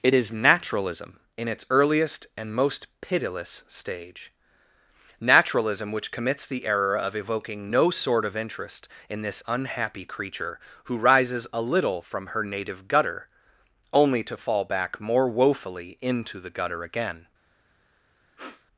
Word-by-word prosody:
It 130 +1 +6
is 120 -4 +4
Naturalism 110 0 +3 0.2
in 115 0 -4
its 110 - -6
earliest 150 +3 +3
and 110 -1 -8
most 135 +3 0 0.2
pitiless - - -4
stage 90 +1 -10 0.9
Naturalism 105 -1 +5
which 110 - -4
commits 130 +4 -2
the 130 -2 -6
error 100 -2 +2
of 100 +2 -3
evoking 105 0 -5
no 145 +8 +5
sort 120 -9 +1
of 105 0 -4
interest 110 0 -7 0.2
in 105 0 -6
this 105 -2 -5
unhappy 120 -5 -3
creature 95 +1 -7 0.2
who 125 - -4
rises 125 0 +5
a 115 - -3
little 120 - 0
from 95 - -8
her 110 - -2
native 100 -1 -7
gutter, - - +2 0.6
only 140 -5 +5
to - - -7
fall 100 -2 -1
back 90 -2 -3
more 120 +4 +2
woefully 115 -8 0
into 120 -5 -3
the 95 - -12
gutter 85 -1 -4
again. 85 -2 -6
110 Hz, 135 wpm, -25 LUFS, 100-125 Hz, 0.9 s, It